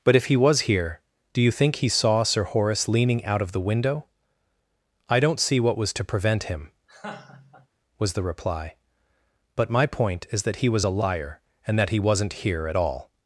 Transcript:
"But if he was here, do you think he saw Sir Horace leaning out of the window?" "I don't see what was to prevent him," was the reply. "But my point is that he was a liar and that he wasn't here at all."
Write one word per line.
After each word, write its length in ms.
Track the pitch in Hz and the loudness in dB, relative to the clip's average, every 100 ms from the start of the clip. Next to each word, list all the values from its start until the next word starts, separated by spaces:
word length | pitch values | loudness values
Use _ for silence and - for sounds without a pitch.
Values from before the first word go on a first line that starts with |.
"But 120 | - | 6
if 100 | 127 | 4
he 120 | - 131 | 4 4
was 240 | 135 143 | 4 4
here, 400 | - 95 85 80 _ _ _ | 0 0 -2 -10 _ _ _
do 80 | 123 | 2
you 100 | 120 | 2
think 260 | - 143 - | 2 0 0
he 120 | 131 | -2
saw 340 | - 113 110 | 0 2 2
Sir 200 | 113 110 | 0 -2
Horace 440 | 98 113 104 107 - | 0 0 0 -2 0
leaning 360 | 113 123 117 | 0 2 -2
out 160 | 92 104 | -2 -2
of 100 | 95 | -2
the 80 | 95 | -4
window?" 460 | 92 113 131 147 - _ _ _ _ _ _ _ _ _ - | -2 -2 -2 -4 -10 _ _ _ _ _ _ _ _ _ 0
"I 120 | 123 | 2
don't 200 | 151 156 | 4 0
see 200 | - 131 | 0 2
what 180 | 117 107 | 2 0
was 140 | 104 | -4
to 100 | - | -4
prevent 400 | 101 104 107 107 | -4 0 0 0
him," 280 | - 82 76 _ _ - 208 - - - - - _ _ _ _ | -2 -8 -10 _ _ -16 -14 -14 -20 -20 -20 -20 _ _ _ _
was 160 | 107 | -4
the 100 | 104 | -2
reply. 520 | 92 82 - 82 78 - _ _ _ _ _ _ _ | -4 -4 -6 -6 -8 -16 _ _ _ _ _ _ _
"But 160 | - 113 | -4 0
my 160 | 120 143 | 2 0
point 400 | - 110 87 - | 0 -2 -2 -6
is 120 | 107 | -4
that 140 | 113 104 | -4 0
he 120 | 127 | 0
was 160 | 110 | 2
a 60 | 101 | 0
liar 500 | 95 95 90 73 - _ _ - | 0 -2 -2 -6 -14 _ _ -2
and 140 | 107 | 0
that 100 | 104 | 2
he 100 | 110 | 2
wasn't 340 | 101 101 104 | 2 2 0
here 340 | - 107 82 80 | -4 -4 -2 -2
at 100 | 87 | 0
all." 360 | 82 65 - _ | -2 -4 -14 _